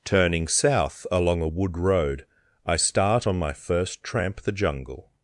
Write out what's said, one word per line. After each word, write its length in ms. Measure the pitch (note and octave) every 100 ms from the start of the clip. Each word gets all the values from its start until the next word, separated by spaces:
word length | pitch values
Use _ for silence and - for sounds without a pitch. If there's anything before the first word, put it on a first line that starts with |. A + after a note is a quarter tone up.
Turning 440 | - G2 F2 E2+ D#2+
south 580 | - C#3+ B2+ C#2+ - -
along 300 | F2+ F2 F2
a 60 |
wood 320 | D#2+ E2 G2 E2+
road, 480 | F#2 F#2 C#2+ C#2 - _ _ _
I 120 | -
start 520 | E2+ - - G2 A#2
on 120 | A2 F#2
my 160 | D2+
first 500 | C#2+ - F2 F#2 -
tramp 380 | - A#2+ F2+ -
the 100 | -
jungle. 600 | G2+ F#2 C#2 B1+ C2 - _